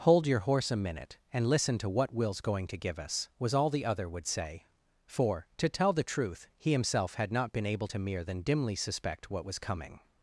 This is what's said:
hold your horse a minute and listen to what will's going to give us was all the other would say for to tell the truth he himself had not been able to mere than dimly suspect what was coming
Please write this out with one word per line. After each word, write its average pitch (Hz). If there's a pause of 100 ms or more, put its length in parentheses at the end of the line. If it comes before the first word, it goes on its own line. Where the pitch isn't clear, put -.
hold 170
your 135
horse 135
a 123
minute 95 (120)
and 120
listen 131
to 101
what 110
will's 110
going 98
to -
give 85
us -
was 117
all 143
the 143
other 104
would 85
say 80 (400)
for 104 (120)
to 165
tell 190
the 156
truth 101 (100)
he -
himself 117
had 104
not 120
been 110
able 104
to -
mere 95
than 92
dimly 131
suspect -
what 90
was 95
coming 85 (240)